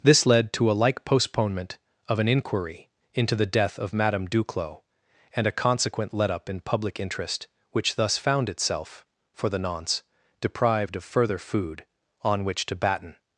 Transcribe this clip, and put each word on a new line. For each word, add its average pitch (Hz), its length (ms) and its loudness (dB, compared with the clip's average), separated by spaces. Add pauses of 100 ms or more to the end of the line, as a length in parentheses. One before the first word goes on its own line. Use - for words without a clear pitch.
This 143 220 8
led 117 280 6
to 113 180 4
a - 20 4
like 117 320 2
postponement 104 720 0 (300)
of 110 100 2
an 107 100 2
inquiry 107 640 -2 (240)
into 120 220 0
the 107 100 2
death 101 320 0
of 101 160 -6
Madame 104 340 0
Duclos; 92 520 -2 (560)
and 113 100 0
a 107 60 2
consequent 117 640 -2
let 104 180 0
up 87 180 -6
in 98 120 -6
public 107 380 -4
interest 95 480 -8 (240)
which - 240 -2
thus 110 220 0
found 139 320 0
itself, - 560 -6 (280)
for - 160 -2
the 95 100 -2
nonce, 85 440 -4 (380)
deprived 110 540 0
of 90 80 -6
further 107 340 0
food 85 480 -4 (380)
on 101 220 0
which 95 220 -2
to 98 80 -6
batten. 90 420 -2 (220)